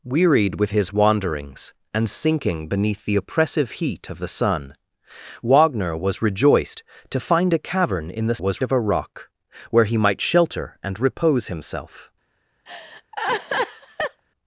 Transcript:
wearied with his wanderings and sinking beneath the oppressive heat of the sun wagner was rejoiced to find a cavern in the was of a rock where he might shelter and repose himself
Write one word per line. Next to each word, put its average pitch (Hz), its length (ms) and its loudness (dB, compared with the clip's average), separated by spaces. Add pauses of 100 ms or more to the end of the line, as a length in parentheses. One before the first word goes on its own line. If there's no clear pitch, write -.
wearied 127 560 2
with 104 120 2
his 101 200 0
wanderings 95 840 0 (180)
and 113 160 0
sinking 147 580 -2
beneath 101 380 -2
the 104 100 0
oppressive - 680 -2
heat 123 280 -6
of 85 80 -10
the 87 100 -6
sun 80 460 -2 (680)
wagner 120 520 4
was 92 280 -2
rejoiced 107 580 2 (300)
to 131 80 -2
find 175 340 2
a 160 60 0
cavern 107 500 -4
in 110 160 -4
the 113 160 -2
was 95 280 -2
of 120 80 -4
a 131 100 2
rock 92 500 -2 (400)
where 113 140 6
he 110 120 0
might 104 240 2
shelter - 600 0
and 95 180 -6
repose 135 460 2
himself - 640 -8 (2250)